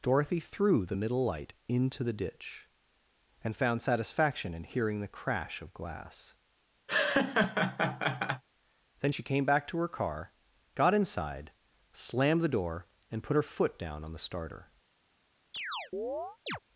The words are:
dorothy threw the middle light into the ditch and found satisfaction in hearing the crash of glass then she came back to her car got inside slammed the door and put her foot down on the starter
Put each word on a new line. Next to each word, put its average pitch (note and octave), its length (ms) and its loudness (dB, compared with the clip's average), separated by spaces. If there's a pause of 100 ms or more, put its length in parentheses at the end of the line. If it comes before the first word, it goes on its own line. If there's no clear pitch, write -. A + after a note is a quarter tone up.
dorothy C#3+ 380 4
threw E3 460 4
the F#2 100 -2
middle A2+ 320 2
light D#2+ 300 -2 (120)
into B2+ 380 2
the A#2 100 0
ditch - 560 -6 (720)
and G#2+ 140 -4
found A#2 240 2
satisfaction A#2+ 720 0
in E2 120 -6
hearing G#2+ 360 -2
the G2+ 60 -6
crash - 540 -4
of F2+ 120 -14
glass - 640 -12 (2750)
then C#3+ 120 2
she C#3 140 -2
came C#3 220 0
back C#3+ 240 4
to E3+ 100 -4
her E3+ 100 0
car E2 440 -4 (420)
got E3+ 200 6
inside D#2 560 0 (420)
slammed D3 500 2
the E3 60 2
door F2+ 380 0 (240)
and A2+ 120 -4
put D3 140 0
her D3+ 60 6
foot - 360 0
down D2+ 260 -6
on D#2+ 80 -8
the D#2+ 60 -8
starter - 540 -8 (2000)